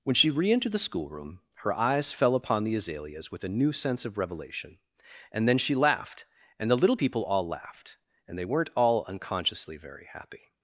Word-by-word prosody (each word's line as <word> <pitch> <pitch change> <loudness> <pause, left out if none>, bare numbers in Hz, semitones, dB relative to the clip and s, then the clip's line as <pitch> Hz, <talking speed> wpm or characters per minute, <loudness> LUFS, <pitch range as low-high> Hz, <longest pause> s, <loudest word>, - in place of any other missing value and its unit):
When 130 -2 0
she 155 - +8
re 165 +8 +1
entered 240 0 +2
the 210 - 0
schoolroom, 75 - -3 0.2
her 105 - 0
eyes 140 +7 +1
fell 125 - +3
upon 115 -4 0
the 110 +1 -2
azaleas 75 -6 -7
with - - -12
a 95 - -5
new 130 +10 +1
sense 135 -4 -1
of 110 -4 -8
revelation. 90 -4 -7 0.5
And 110 +2 0
then 125 - +6
she 140 +3 +2
laughed, 150 +3 +1 0.3
and 110 +2 -2
the 125 - +6
little 190 - +4
people 125 - -1
all 95 -3 0
laughed, - - -12 0.3
and 85 - -11
they 90 - -5
weren't 155 - -1
all 115 -2 +3
unconsciously 90 -4 -3
very - - -17
happy. - - -17
115 Hz, 195 wpm, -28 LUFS, 95-140 Hz, 0.5 s, she